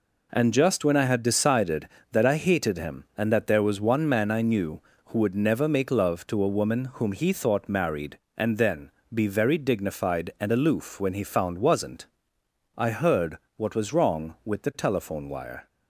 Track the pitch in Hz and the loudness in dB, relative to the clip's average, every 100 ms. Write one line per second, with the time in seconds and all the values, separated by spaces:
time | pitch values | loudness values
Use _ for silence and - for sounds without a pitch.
0 | _ _ _ 120 120 110 175 - 147 143 | _ _ _ 2 2 4 4 2 2 4
1 | 131 127 117 - 147 123 90 78 - - | 4 2 2 2 4 2 2 -2 -6 -20
2 | _ 113 120 151 165 170 117 85 82 67 | _ 2 4 2 2 2 0 -4 -6 -10
3 | - - 107 110 - 107 104 101 104 135 | -14 -4 0 0 4 2 2 0 0 2
4 | 156 120 104 110 113 110 82 80 _ _ | 2 0 0 0 2 0 0 -6 _ _
5 | _ 113 104 98 104 113 156 139 131 120 | _ 0 0 2 0 2 2 0 0 2
6 | 92 85 - 110 98 101 104 117 131 - | 2 -2 -4 -2 0 0 0 -2 -4 -4
7 | 110 95 175 190 127 101 - 101 85 76 | -4 0 -2 0 0 0 0 -2 -2 -4
8 | 73 - _ - 117 107 110 78 71 _ | -8 -14 _ -4 -2 2 0 0 -12 _
9 | _ 113 107 98 113 160 135 110 98 - | _ -2 0 2 2 2 0 -2 -2 -2
10 | 95 87 85 - 104 117 156 98 - - | -2 -2 -4 -6 -2 2 2 0 -6 -4
11 | 98 98 98 117 92 87 123 151 71 64 | -4 -4 -2 -2 -2 0 0 0 -2 -14
12 | - _ _ _ _ _ _ - 117 110 | -20 _ _ _ _ _ _ -4 -4 0
13 | 170 117 82 - _ - 107 113 104 156 | 2 2 0 -6 _ -6 -4 -4 -2 0
14 | 135 80 80 - - 101 - - 139 92 | 0 0 -8 -12 -8 -4 -6 -4 -2 -2
15 | - 78 71 69 62 64 - _ | -4 -10 -8 -10 -10 -14 -18 _